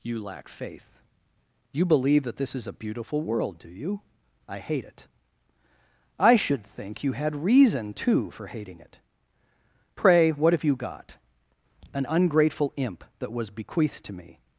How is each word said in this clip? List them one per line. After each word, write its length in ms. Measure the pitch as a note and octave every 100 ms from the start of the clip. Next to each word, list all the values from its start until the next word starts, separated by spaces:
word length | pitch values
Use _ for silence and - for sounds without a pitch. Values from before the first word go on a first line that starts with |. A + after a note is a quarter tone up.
"You 180 | A#2+ A#2
lack 260 | G2+ E2+ -
faith." 520 | - A2+ E2 - _ _ _ _ _ _ _ _
"You 140 | C#3+
believe 380 | F3+ D3 C3+ D3
that 140 | B2+ -
this 180 | C#3
is 120 | C3 G#2
a 60 |
beautiful 480 | - G#2+ A2 A#2 D3+
world, 380 | D#3+ G#3 B2+ E2+
do 100 | E2+
you? 320 | F2+ D3+ G#3 _ _ _ _ -
I 120 | G2+
hate 260 | - D3+
it. 240 | - - - _ _ _ _ _ _ _ _ _ _ -
I 180 | A3
should 300 | A#3 - C3+
think 380 | - - G2+ G#2+
you 100 | C#3
had 300 | A#2 D3+ D3
reason, 500 | E3+ C4 C4 C#3 G#2
too, 380 | G2+ - F#3 F#2+
for 160 | - G2+
hating 320 | A#2 G2 E2+
it. 200 | - - _ _ _ _ _ _ _ _ _ -
Pray 360 | G3 F3 D#3+
what 220 | D3 D#3+
have 100 | E3+
you 120 | D#3 B2+
got?" 420 | A2 D2 - - _ _ _ _ _ _ -
"An 120 | C#3 C3+
ungrateful 680 | E3 F3+ D3 D#3 - C#3+ -
imp 260 | B2+ F2+ - _
that 120 | A2+
was 180 | A#2+ A2
bequeathed 540 | G2+ G#2 - D#3 -
to 80 | -
me." 260 | F#2 E2 - _